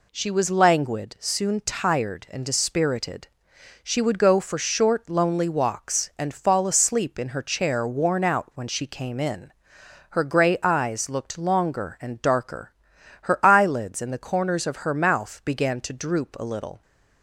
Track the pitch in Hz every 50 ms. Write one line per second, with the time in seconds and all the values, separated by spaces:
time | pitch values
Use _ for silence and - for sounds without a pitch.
0 | _ _ _ - - 208 190 196 190 185 185 185 185 175 170 156 143 123 113 107
1 | 104 107 - _ - - - - 202 202 208 214 _ - - - - 185 165 143
2 | 113 101 92 82 - - - 127 127 131 131 - - - _ 170 160 147 131 117
3 | - - 90 - - _ _ _ _ _ _ - - - - - _ - - 247
4 | 233 226 220 185 214 190 185 196 - - - 156 - - - - 226 220 233 226
5 | _ - 170 170 175 170 170 175 170 170 156 151 131 117 110 - _ - - -
6 | - - _ - 147 147 - - - 196 190 190 190 190 - - - - 233 233
7 | 190 - _ - 123 131 120 139 - - - - 190 160 127 120 117 120 123 135
8 | 156 170 185 185 185 180 156 117 - - _ 135 120 117 - - 143 135 - -
9 | 131 127 120 123 151 147 107 - - - _ _ _ _ - - - - - -
10 | - _ - 170 156 139 147 170 170 170 180 - - 180 170 147 127 120 113 110
11 | - - 135 135 - _ - 165 170 180 185 185 180 165 139 123 101 82 - _
12 | - 123 120 117 - 143 127 127 - - - 58 - - _ _ _ _ _ _
13 | - - - - - - 180 - - 190 196 202 202 180 143 120 107 95 - -
14 | 120 123 131 165 - - - 185 185 185 180 170 - 160 135 - - 160 143 147
15 | 165 185 170 113 107 - - - _ 151 139 127 139 131 127 123 - - 135 127
16 | - 151 175 165 131 _ - - 117 117 113 107 95 92 - - _ _ _ _
17 | _ _ _ _